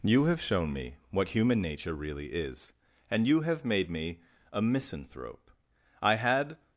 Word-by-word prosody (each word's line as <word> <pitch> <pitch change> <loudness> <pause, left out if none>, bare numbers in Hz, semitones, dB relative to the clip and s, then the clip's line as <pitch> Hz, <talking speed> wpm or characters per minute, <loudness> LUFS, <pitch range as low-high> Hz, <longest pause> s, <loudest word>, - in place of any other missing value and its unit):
You 125 +7 +6
have 170 0 +2
shown 85 -9 0
me 65 -3 -8 0.2
what 95 -1 +1
human 115 +1 +3
nature 80 -1 -4
really 75 -1 -7
is, 65 -3 -6 0.4
and 110 +1 +3
you 155 +2 +6
have 160 0 -1
made 105 -7 +1
me 85 0 -5 0.3
a 105 - -1
misanthrope. 115 - -2 0.5
I 105 +1 +6
had 135 +7 +1
105 Hz, 160 wpm, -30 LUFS, 80-130 Hz, 0.5 s, You